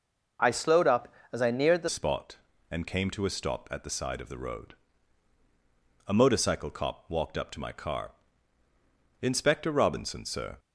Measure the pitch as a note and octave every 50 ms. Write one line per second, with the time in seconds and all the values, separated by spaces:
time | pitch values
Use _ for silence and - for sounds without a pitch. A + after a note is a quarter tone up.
0 | _ _ _ _ _ _ _ - A#2+ B2 A#2 - - D#3+ D#3+ F3 F3 D3 B2 A#2+
1 | - - _ - - _ - A#2 B2 A#2+ A#2+ C3 C#3+ D#3+ F3 F3 E3+ E3 - -
2 | - D2+ C#2 - - - - _ _ _ _ _ _ _ D#2+ E2+ D#2+ - - F#2
3 | F#2+ F#2+ - - G2+ F#2+ - - - D2 A#1+ - - - C#2 C#2+ - D2+ - -
4 | D2 C2+ C2 B1+ B1 - C2+ B1 B1+ B1 A#1 G#1+ - _ - _ _ _ _ _
5 | _ _ _ _ _ _ _ _ _ _ _ _ _ _ _ _ _ _ _ _
6 | _ - G2 G#2+ B2+ C3+ A#2 F#2 - G2 E2 - D2+ D2+ - - D2+ C2 - -
7 | _ _ E2 D#2+ D2+ - - E2 - - - - C2 A#1 - - - D#2+ C#2+ A#1+
8 | G#1 G#1 _ _ _ _ _ _ _ _ _ _ _ _ _ _ _ _ _ _
9 | _ _ _ _ - B2+ B2+ - - C#3+ D3+ - - D#3+ D3 C#3 A2 F2+ C#2+ A#1
10 | - - - B1 - - - - A1+ G1+ - - _ _